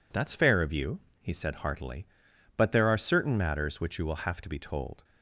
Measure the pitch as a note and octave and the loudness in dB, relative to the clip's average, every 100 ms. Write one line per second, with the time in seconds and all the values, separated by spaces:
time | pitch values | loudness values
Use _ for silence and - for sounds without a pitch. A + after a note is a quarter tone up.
0 | _ F#2+ D3 - D3+ G2 D#2 D2+ C#2 D#3+ | _ -6 -4 4 6 6 2 -2 -4 -6
1 | _ _ - E2 D#2+ - - C#2 C2 B1+ | _ _ -8 -4 -4 -4 -6 -4 -8 -10
2 | - _ _ _ _ - A2 A#2 A2 A2 | -12 _ _ _ _ 0 4 6 4 2
3 | - E3+ - A2+ E2 D2 D2 - E2+ - | 2 2 2 0 0 0 -2 -2 -6 -2
4 | D#2+ D2+ - E2+ D#2 D2 - D2+ B1+ - | -4 -2 -4 -6 -6 -8 -4 -6 -6 -12
5 | _ _ | _ _